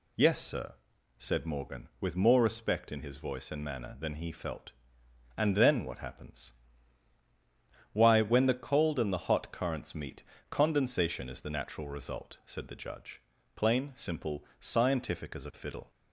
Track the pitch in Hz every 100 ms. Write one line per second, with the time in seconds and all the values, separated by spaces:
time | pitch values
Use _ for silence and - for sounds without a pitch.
0 | _ - 147 143 - 64 - - _ _
1 | _ _ - 82 76 71 67 62 - _
2 | 92 87 107 127 113 - - 95 - 73
3 | 71 71 76 67 - 76 73 67 58 60
4 | 78 76 82 - 73 - - _ _ _
5 | _ _ _ - 107 95 123 143 69 64
6 | 64 - - - - _ _ _ _ _
7 | _ _ _ _ _ _ _ - _ 104
8 | 113 113 107 120 131 123 - 143 156 139
9 | 104 92 - 101 - - 87 80 - 80
10 | 69 - - - _ - 156 147 131 -
11 | 85 - 64 64 76 73 - - 73 71
12 | - 64 - - - - 65 - - 50
13 | - - _ _ _ - 110 123 143 131
14 | - 80 78 73 - _ - 117 127 135
15 | - - - 73 71 - 73 65 - _
16 | _